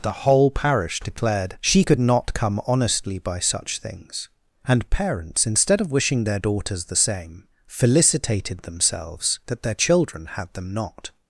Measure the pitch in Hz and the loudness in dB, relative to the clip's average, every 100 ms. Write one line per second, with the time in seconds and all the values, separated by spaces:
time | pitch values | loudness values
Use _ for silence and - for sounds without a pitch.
0 | 107 101 139 135 139 - 147 131 82 - | -6 -2 4 6 6 4 2 2 0 -4
1 | - - 113 101 92 - - 196 175 143 | -6 -2 0 0 -4 -4 2 4 6 4
2 | 123 123 - - 110 101 - 127 117 - | 4 2 0 -2 -2 -2 0 0 0 -2
3 | 98 95 92 90 - - - - - 90 | -4 -6 -6 -4 -4 -4 -8 -10 -10 -14
4 | - - - _ _ _ - 123 - - | -14 -14 -14 _ _ _ 0 0 4 0
5 | 202 107 80 - 117 110 - 202 190 135 | 2 -2 -4 -2 0 0 2 2 2 0
6 | - 131 107 101 104 104 - 92 - 90 | 0 0 0 0 0 -2 -4 -8 -4 0
7 | - 95 80 82 _ _ _ - 120 143 | 0 -2 -10 -18 _ _ _ 0 4 6
8 | 165 156 - 101 - 90 - 85 - 90 | 4 2 -2 -2 -2 -10 -10 -2 -2 -2
9 | 82 85 - - - 120 117 107 - 180 | -10 -6 -6 -6 -8 -6 -6 -2 2 4
10 | 151 82 80 - 87 - 92 104 104 - | 2 -4 -12 -10 -10 -10 -6 -6 -6 -10
11 | - _ | -20 _